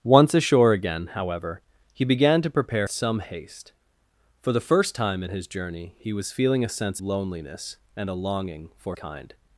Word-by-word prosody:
Once 140 +6 +8
ashore 135 -8 +6
again, 85 -3 -4
however, 85 -4 -6 0.3
he - - -2
began 145 +5 +5
to 165 - -2
prepare 115 -9 -1
some 115 -2 -2
haste. 95 - -13 0.7
For 125 - -1
the 120 - +1
first 195 +5 +2
time 100 -5 -2
in 90 0 -8
his 95 -2 -8
journey 85 -2 -9
he 110 - -7
was 100 -2 -5
feeling 130 -1 +1
a 115 - -2
sense 100 -3 -5
loneliness 95 -6 -6 0.2
and 100 -1 -6
a - - -4
longing 90 -4 -6
for - - -9
kind. - - -13
100 Hz, 175 wpm, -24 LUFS, 90-130 Hz, 0.7 s, Once